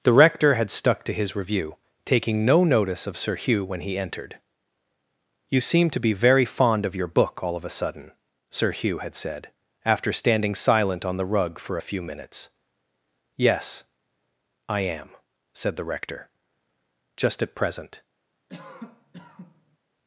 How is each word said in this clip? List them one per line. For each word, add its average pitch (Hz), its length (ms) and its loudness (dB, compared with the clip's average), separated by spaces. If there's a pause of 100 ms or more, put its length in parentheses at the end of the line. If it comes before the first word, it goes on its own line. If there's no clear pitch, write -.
The 120 100 6
rector 147 420 6
had 110 160 -2
stuck - 320 0
to 107 100 -4
his 98 220 -4
review, 90 400 -4 (300)
taking 110 380 0
no 147 200 4
notice 107 420 2
of 95 120 -6
Sir - 180 -2
Hugh 104 280 0
when 92 180 -6
he 95 180 -4
entered. 85 380 -8 (1120)
"You 131 100 2
seem 170 300 2
to - 80 -4
be 113 140 0
very 123 320 6
fond 110 400 2
of 90 100 -4
your 92 120 -2
book, 98 360 0
all 87 120 -2
of 82 100 -8
a 82 40 -6
sudden," 76 440 -4 (360)
Sir 104 220 0
Hugh 90 260 -4
had 82 160 -10
said, - 360 -6 (360)
after 110 260 0
standing 107 440 0
silent 101 500 2
on 92 120 -2
the 92 80 -2
rug 92 340 -2
for - 180 -8
a 82 60 -4
few 95 200 -8
minutes. 73 480 -8 (840)
"Yes, 110 480 0 (840)
I 104 120 0
am," 82 300 -6 (420)
said 95 220 -4
the 85 100 -8
rector, - 440 -10 (880)
"just - 260 0
at - 120 -6
present." - 460 -6 (2000)